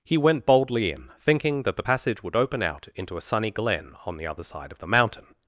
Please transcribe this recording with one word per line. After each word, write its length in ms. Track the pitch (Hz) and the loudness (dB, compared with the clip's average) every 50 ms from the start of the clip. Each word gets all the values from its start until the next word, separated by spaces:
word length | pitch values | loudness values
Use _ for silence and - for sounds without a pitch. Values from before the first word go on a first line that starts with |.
| _ | _
He 140 | - 160 | 0 0
went 280 | 151 143 156 160 135 - | 4 4 4 2 4 4
boldly 460 | - 131 131 135 123 120 117 107 87 | 6 6 6 6 2 0 0 0 -2
in, 180 | 71 65 - - - _ | -4 -6 -14 -20 -20 _
thinking 440 | - - 156 147 - 151 143 139 127 | 2 2 2 2 2 -2 -2 0 -2
that 120 | - 92 | -2 -4
the 80 | - | -2
passage 420 | - - 131 131 - 131 110 - - | 0 0 0 0 0 -2 -4 -4 -6
would 120 | 87 - | -2 0
open 280 | 117 131 - - 123 101 | 0 0 0 0 -4 -4
out 240 | 82 76 69 - - _ | -4 -4 -8 -16 -16 _
into 220 | - 92 - 90 | -12 -10 -8 -8
a 40 | 82 | -8
sunny 300 | - - 117 110 110 110 | -4 -2 -2 -2 -2 -2
glen 440 | 104 - 110 117 98 78 - 67 - - - | -4 -2 -2 -2 -2 -2 -4 -12 -20 -12 -10
on 120 | 90 87 | -10 -8
the 100 | 78 80 | -6 -8
other 160 | 80 76 - - | -8 -8 -8 -10
side 280 | - - 76 69 73 | -10 -10 -12 -12 -14
of 80 | - - | -14 -12
the 80 | - | -4
mountain. 480 | 85 110 120 120 117 - - - _ _ _ _ | 2 4 4 4 2 -2 -10 -20 _ _ _ _